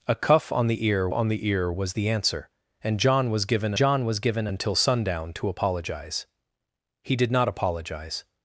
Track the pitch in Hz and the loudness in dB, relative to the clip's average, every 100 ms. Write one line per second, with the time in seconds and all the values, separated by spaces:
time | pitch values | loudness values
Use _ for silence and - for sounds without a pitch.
0 | - 113 - 156 - - 117 117 113 101 | -2 -2 6 4 4 0 2 2 2 2
1 | 92 113 110 110 104 98 90 87 95 107 | 2 0 0 0 0 0 0 -2 -4 -2
2 | 104 110 - 78 - _ _ _ 113 107 | 0 0 -2 -4 -10 _ _ _ -4 2
3 | 127 135 123 110 98 113 107 101 139 139 | 2 2 0 -2 0 0 0 2 2 2
4 | 117 104 120 110 107 95 110 92 - 123 | 0 0 0 0 -2 -2 -2 0 2 2
5 | 98 82 82 - 104 87 101 90 82 78 | 0 -2 -6 -4 -4 0 -2 -2 -6 -10
6 | 76 - - _ _ _ _ _ _ _ | -8 -10 -10 _ _ _ _ _ _ _
7 | - 127 123 127 120 - 95 85 80 78 | -4 0 2 2 0 0 -2 -2 -6 -10
8 | 80 - - _ | -8 -12 -12 _